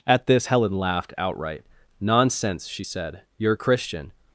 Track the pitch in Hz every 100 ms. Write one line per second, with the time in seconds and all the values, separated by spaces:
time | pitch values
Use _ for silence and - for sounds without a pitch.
0 | - 127 - 127 - 127 107 95 92 90
1 | - - 92 - 78 78 _ _ _ _
2 | 101 117 131 - 107 82 - - 95 92
3 | 82 78 _ _ 110 110 - 127 - 85
4 | 69 - _